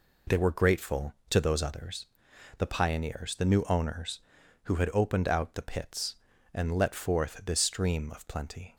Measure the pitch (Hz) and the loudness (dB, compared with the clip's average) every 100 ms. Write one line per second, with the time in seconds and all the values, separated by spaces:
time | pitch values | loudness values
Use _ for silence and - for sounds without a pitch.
0 | _ _ - 90 90 - 90 92 - 69 | _ _ 0 4 4 4 4 4 0 -4
1 | 71 - _ 92 78 76 76 - 85 - | -4 -10 _ 2 4 0 -2 -6 -10 -12
2 | - _ _ - - - 92 - 87 80 | -14 _ _ -20 -20 -6 -6 0 2 2
3 | 80 - - - 92 98 - 87 82 82 | -2 -6 -10 0 4 4 4 0 0 -6
4 | 85 - _ _ _ _ - 87 87 104 | -10 -12 _ _ _ _ -2 0 2 2
5 | 104 98 87 82 82 - - - - - | 2 2 2 0 0 -6 -6 -8 -8 -8
6 | - - _ _ _ - 85 87 95 - | -8 -8 _ _ _ -4 -2 0 0 -2
7 | - 85 78 - 95 82 - - 92 82 | -2 0 -2 -6 -4 0 -2 0 0 0
8 | 76 80 - 80 73 - 90 | -4 -10 -10 -8 -8 -12 -14